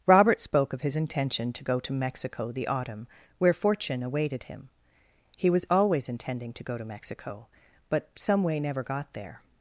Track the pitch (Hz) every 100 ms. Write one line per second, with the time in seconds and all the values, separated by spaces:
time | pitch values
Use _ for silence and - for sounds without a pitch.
0 | - 185 208 - - 147 135 131 143 147
1 | 156 151 135 - 120 - 135 127 - 135
2 | 131 - 131 - 117 123 - 135 127 107
3 | 120 - _ _ 180 165 208 214 - 127
4 | 123 143 151 127 - - 131 _ _ _
5 | _ _ _ - 180 175 - 185 202 151
6 | - 120 - 123 120 - - 120 110 104
7 | - - - 104 113 _ _ _ _ 156
8 | - - - 202 180 151 147 135 127 135
9 | 147 - 98 - _ _